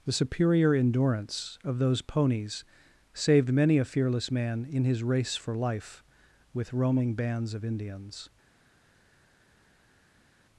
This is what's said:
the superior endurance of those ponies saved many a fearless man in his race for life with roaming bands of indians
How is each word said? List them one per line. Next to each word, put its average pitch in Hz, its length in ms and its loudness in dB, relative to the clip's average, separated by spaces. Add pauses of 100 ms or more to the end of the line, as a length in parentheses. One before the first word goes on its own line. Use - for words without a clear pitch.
the 139 60 -2
superior 165 600 2
endurance 123 880 0
of 131 140 -4
those 131 240 0
ponies 120 640 -2 (500)
saved 139 400 4
many 151 240 4
a 127 80 2
fearless 127 460 -2
man 117 380 -2
in 135 140 0
his 123 200 0
race 127 320 0
for - 200 -6
life 113 480 -6 (520)
with 123 180 -4
roaming 127 400 2
bands 117 400 -4
of 107 100 -8
indians 104 680 -8 (2250)